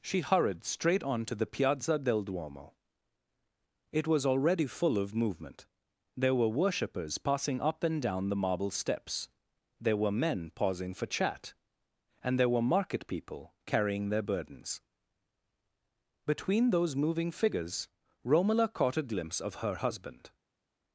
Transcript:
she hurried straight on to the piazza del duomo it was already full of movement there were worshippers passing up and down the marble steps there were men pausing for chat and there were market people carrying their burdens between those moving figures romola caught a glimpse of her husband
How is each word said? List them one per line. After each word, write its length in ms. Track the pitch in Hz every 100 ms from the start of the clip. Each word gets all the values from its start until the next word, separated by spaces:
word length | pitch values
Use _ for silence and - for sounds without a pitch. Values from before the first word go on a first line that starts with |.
she 200 | - 190
hurried 420 | 139 185 120 90
straight 400 | - - 165 190
on 220 | - 117
to 100 | 113
the 100 | 107
piazza 540 | 110 - 135 143 - 151
del 240 | 127 110
duomo 500 | 101 90 76 69 71 _ _ _ _ _ _ _ _ _ _ _ _
it 160 | 156 156
was 180 | 156
already 400 | 135 131 147 180
full 320 | 139 - 170 104
of 160 | 98
movement 540 | 110 113 85 71 - - _ _ _ _ -
there 160 | 131
were 140 | 131 110
worshippers 720 | 117 190 - 104 98 78 -
passing 420 | 139 139 - 127
up 220 | 147 -
and 180 | 165 160
down 280 | 120 95 98
the 120 | 101
marble 300 | 95 90 101
steps 580 | - - 87 - - - _ _ _ _ _
there 180 | 117 107
were 140 | 104
men 380 | 104 160 85 82
pausing 400 | - 101 90 92
for 100 | 95
chat 480 | 117 - - - - - _ _ _ _ _ _
and 160 | 127 127
there 100 | 123
were 160 | 120
market 400 | 120 180 190 -
people 480 | - 87 - 73 76 _ -
carrying 420 | 117 104 101 101
their 140 | 107
burdens 600 | 107 95 73 67 - - _ _ _ _ _ _ _ _ _ _ _ _ _ _
between 460 | - 147 - 208 247
those 240 | 175 170
moving 380 | 135 151 165 170
figures 560 | - - 98 85 - - _ _ _
romola 460 | 120 156 196 226 226
caught 280 | - 131 156
a 60 |
glimpse 380 | 135 101 80 -
of 140 | 101
her 200 | - 110
husband 560 | 92 127 107 - 62 - _ _ _ _ _ _